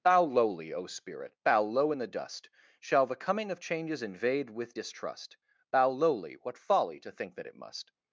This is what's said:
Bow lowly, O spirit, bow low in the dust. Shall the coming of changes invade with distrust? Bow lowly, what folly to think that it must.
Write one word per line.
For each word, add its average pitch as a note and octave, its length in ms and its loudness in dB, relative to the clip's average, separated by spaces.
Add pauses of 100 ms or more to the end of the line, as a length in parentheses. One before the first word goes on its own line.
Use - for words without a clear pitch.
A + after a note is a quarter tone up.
Bow F3+ 200 6
lowly, G#2+ 500 2
O F2+ 140 -6
spirit, C#2 560 -12
bow A#2 180 6
low B2 300 0
in C#3+ 100 -2
the A#2 80 -4
dust. - 420 -10 (300)
Shall C#3 260 4
the B2 120 -4
coming G3+ 340 -2
of E3+ 80 -6
changes D#3+ 420 -6
invade A#2 500 -2
with A2+ 260 -8
distrust? - 640 -10 (340)
Bow C3 200 4
lowly, B2+ 520 0
what B2 160 -10
folly G#2 420 0
to G#2 120 -14
think G2 240 -10
that - 100 -10
it - 80 -16
must. - 380 -16 (200)